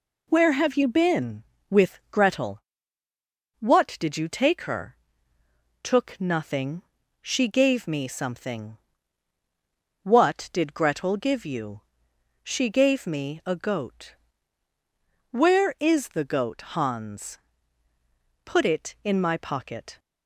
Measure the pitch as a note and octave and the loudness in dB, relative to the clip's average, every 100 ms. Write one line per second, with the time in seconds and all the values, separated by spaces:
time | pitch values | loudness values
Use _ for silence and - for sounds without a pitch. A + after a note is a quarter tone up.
0 | _ _ _ D#4+ E4 C4+ D#4 C#4+ C#4 D#4+ | _ _ _ 4 4 4 0 2 2 2
1 | E4+ A#3+ A#2+ G#2+ - _ _ G3 F#3 - | 2 2 -2 -8 -16 _ _ 4 4 -2
2 | _ - G3 - A2 G2+ _ _ _ _ | _ 2 2 2 -8 -8 _ _ _ _
3 | _ _ _ _ _ _ A3 F4 - - | _ _ _ _ _ _ 4 4 4 -4
4 | D#3+ D3+ E3 - C#4 F4 - A2 A#2+ _ | -6 -4 -6 0 0 0 -4 -6 -8 _
5 | _ _ _ _ _ _ _ _ - B3+ | _ _ _ _ _ _ _ _ 0 0
6 | - - F#3 E3 - C#3 C3+ E3+ _ _ | 0 -8 -2 -2 -2 -6 -6 -8 _ _
7 | _ _ - - B3 C4 C4+ B3+ - D3+ | _ _ -8 -2 0 4 2 2 -2 -6
8 | C3 - C3+ A#2+ C3 A#2 G#2+ A2+ _ _ | -6 -6 -6 -6 -8 -8 -10 -18 _ _
9 | _ _ _ _ _ _ _ _ _ _ | _ _ _ _ _ _ _ _ _ _
10 | F#3+ A#3 D#3 - - F#3 D3+ - D3+ C#3+ | 4 6 6 0 -6 -2 -2 0 -2 0
11 | F3+ G3+ C4+ C4+ D#3+ B2+ G#2+ G#2 _ _ | -4 -2 -2 -4 -4 -8 -8 -14 _ _
12 | _ _ _ _ - - A#3+ C4 C#4 C4+ | _ _ _ _ -10 -4 -2 2 2 2
13 | - D3 C#3 D#3 - F3+ - F#3+ A#2 _ | -4 -6 -6 -8 -6 -4 -2 -4 -6 _
14 | - _ _ _ _ _ _ _ _ _ | -20 _ _ _ _ _ _ _ _ _
15 | _ _ _ A#3 E4 F#4+ G4 - D#4 D#4+ | _ _ _ 2 4 4 2 0 0 0
16 | - E3 C#3 C#3+ A#2 - - E3+ C3+ A#2 | -2 -6 -2 -2 -2 -6 -8 -2 -2 -2
17 | A2 G#2 - - _ _ _ _ _ _ | -10 -12 -16 -18 _ _ _ _ _ _
18 | _ _ _ _ - F4+ A#3 D#3 - - | _ _ _ _ -2 0 0 -2 -6 -10
19 | G#3 G3 F3 E3 - C3+ - A2+ - - | -2 0 0 -4 -6 -8 -8 -16 -16 -20
20 | _ _ | _ _